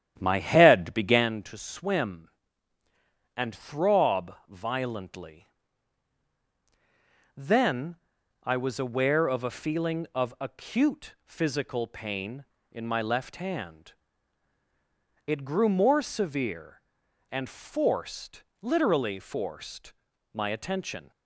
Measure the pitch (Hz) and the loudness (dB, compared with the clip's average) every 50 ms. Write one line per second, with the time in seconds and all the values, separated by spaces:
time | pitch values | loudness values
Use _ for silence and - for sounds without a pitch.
0 | _ _ _ - 95 92 95 95 85 - - 160 170 156 123 95 82 - - 120 | _ _ _ -2 0 2 2 2 0 4 8 10 12 12 10 8 4 -4 -4 -4
1 | 101 92 120 120 120 113 110 107 92 - - 104 - - - - 170 202 196 170 | 2 4 4 4 4 2 -2 -6 -10 -12 -16 -14 -14 -14 -14 -8 -4 -2 0 0
2 | 127 104 90 82 82 _ _ _ _ _ _ _ _ _ _ _ _ _ _ _ | -2 -4 -6 -14 -18 _ _ _ _ _ _ _ _ _ _ _ _ _ _ _
3 | _ _ _ _ _ _ _ 120 123 117 - - - - 147 147 175 202 208 190 | _ _ _ _ _ _ _ -6 -6 -6 -6 -12 -16 -12 -4 0 2 4 4 4
4 | 156 123 101 92 87 90 - - _ _ 101 90 101 113 123 131 131 123 117 104 | 4 4 2 0 -4 -8 -18 -20 _ _ -16 -8 -6 -4 -2 -2 -4 -4 -6 -8
5 | 95 90 - 92 85 80 78 82 _ _ _ _ _ _ _ _ _ _ _ _ | -10 -10 -12 -14 -14 -14 -16 -20 _ _ _ _ _ _ _ _ _ _ _ _
6 | _ _ _ _ _ _ _ _ _ _ _ _ _ _ _ _ _ _ _ _ | _ _ _ _ _ _ _ _ _ _ _ _ _ _ _ _ _ _ _ _
7 | _ _ _ _ _ _ _ 143 139 139 202 254 254 185 131 123 139 170 170 _ | _ _ _ _ _ _ _ -16 0 4 4 6 6 4 2 0 -4 -6 -8 _
8 | _ _ _ _ _ _ _ _ _ 120 127 127 127 135 120 - 131 123 113 131 | _ _ _ _ _ _ _ _ _ -2 -2 0 0 -2 -2 -4 -6 -4 0 0
9 | 131 135 147 160 165 139 131 123 123 123 - - - 156 156 165 165 165 165 165 | 2 2 2 2 2 0 -2 -2 -4 -6 -8 -6 -6 -4 -2 -2 -2 -2 -4 -4
10 | 170 - - 131 127 120 - _ 135 127 _ - - - - 226 277 302 - _ | -6 -6 -2 -2 -2 -2 -4 _ -12 -12 _ -16 -18 -4 0 2 2 2 2 _
11 | - - - _ _ _ - - 165 151 123 147 127 - - 123 117 113 - - | -14 -20 -20 _ _ _ -4 -2 -2 -2 0 -4 -4 -2 -4 -4 -4 -4 -8 -10
12 | 113 107 101 98 95 104 120 139 139 _ _ _ _ _ - 113 113 117 117 113 | -8 -6 -4 -4 -6 -6 -8 -12 -14 _ _ _ _ _ -10 -8 -4 -2 -2 0
13 | 110 110 117 127 - - - - 175 190 185 135 92 85 80 78 82 - _ _ | 0 0 0 -2 -2 -8 -12 -10 -8 -6 -6 -6 -8 -10 -14 -20 -20 -20 _ _
14 | _ _ _ _ _ _ _ _ _ _ _ _ _ _ _ _ _ _ _ _ | _ _ _ _ _ _ _ _ _ _ _ _ _ _ _ _ _ _ _ _
15 | _ _ _ _ _ - 151 143 135 131 147 190 226 214 190 185 196 247 294 302 | _ _ _ _ _ -4 -4 -4 -4 -4 0 2 2 4 4 4 4 4 4 2
16 | 254 - - - 202 160 131 143 131 107 87 82 78 76 - _ _ _ _ _ | 0 -4 -4 -4 -4 -2 0 -2 -2 -2 -4 -6 -12 -18 -20 _ _ _ _ _
17 | _ _ _ _ _ _ 120 135 131 117 - - - - - 202 - 220 117 87 | _ _ _ _ _ _ -8 -8 -8 -8 -12 -20 -20 -8 -4 0 2 2 2 0
18 | - - - - - - - - _ _ _ _ - 233 320 339 320 226 170 143 | -4 -10 -14 -14 -16 -18 -20 -20 _ _ _ _ -4 -2 0 2 2 4 2 2
19 | 123 107 98 95 - - - 131 101 85 78 - - - - - - - _ _ | 0 -2 -4 -8 -10 -8 -6 -4 -4 -4 -6 -10 -16 -16 -16 -18 -20 -20 _ _
20 | _ _ _ _ _ _ _ 107 104 104 107 110 - - 190 190 180 - - 87 | _ _ _ _ _ _ _ -4 -4 -4 -4 -6 -6 -6 -6 -6 -6 -8 -12 -12
21 | 73 - _ _ _ | -14 -18 _ _ _